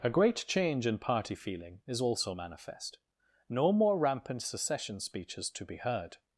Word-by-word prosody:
A 120 - +4
great 210 - +5
change 160 -11 +2
in 110 -2 +1
party 110 -2 -1
feeling 90 -1 -9
is 125 -1 -3
also 115 -5 +1
manifest. 85 -3 -9 0.5
No 140 +10 +4
more 210 -2 +6
rampant 135 -4 0
secession 105 -2 -2
speeches 95 -4 -5
to - - -9
be - - -11
heard. - - -4
120 Hz, 160 wpm, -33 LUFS, 100-155 Hz, 0.5 s, more